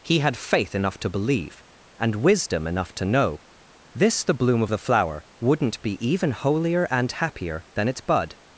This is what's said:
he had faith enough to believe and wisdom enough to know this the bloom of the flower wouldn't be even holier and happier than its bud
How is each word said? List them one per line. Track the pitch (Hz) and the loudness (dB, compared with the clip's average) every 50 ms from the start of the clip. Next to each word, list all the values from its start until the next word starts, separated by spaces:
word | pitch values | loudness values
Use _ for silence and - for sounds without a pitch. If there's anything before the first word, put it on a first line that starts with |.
he | _ - 165 160 | _ 0 0 2
had | 143 147 120 | 2 0 -2
faith | - - - - 170 107 - - | -2 -2 0 0 0 0 0 -2
enough | 98 98 98 - - | -2 -2 -2 -4 -4
to | - 98 | -6 -4
believe | 87 98 101 123 143 104 73 - - - - - - - - - - | -2 -2 0 0 0 -2 -2 -8 -12 -20 -20 -20 -20 -20 -20 -20 -6
and | - 113 113 107 | -2 -2 0 0
wisdom | 104 120 175 214 190 - - - 80 78 | 2 4 4 4 2 0 -2 -2 -2 -2
enough | 82 87 92 90 - - | -2 -2 -2 -4 -4 -6
to | - 95 | -4 -2
know | 95 113 139 127 90 73 - - - - - - - - - - - - | 0 2 2 2 0 -2 -6 -12 -20 -20 -20 -20 -20 -20 -20 -20 -16 -2
this | 117 175 233 - - - | 2 2 2 2 0 0
the | - 170 | -2 0
bloom | 120 127 123 123 113 | 2 2 2 4 2
of | 113 | 2
the | - 107 | 0 -2
flower | 101 - - 123 110 92 80 76 76 - - - - | -4 0 2 2 2 2 0 -2 -8 -12 -16 -10 -2
wouldn't | 113 123 151 151 151 117 - - | 2 2 2 2 2 -2 -2 -4
be | - 110 98 - 117 | -4 -4 -4 -2 -2
even | 120 165 190 - 156 | -2 0 0 0 -2
holier | 113 - - 139 151 160 165 165 170 175 175 - | -2 0 0 0 2 2 0 0 0 0 0 0
and | 131 123 127 123 | 0 0 0 -2
happier | - - 165 160 - - 92 82 78 80 - - - | -2 -4 -4 -4 -4 -6 -6 -6 -6 -6 -10 -6 -4
than | 104 104 120 | -2 0 0
its | 135 - | -2 -4
bud | - - 165 117 82 78 - - - - - | -2 0 0 0 0 -4 -10 -20 -20 -20 -20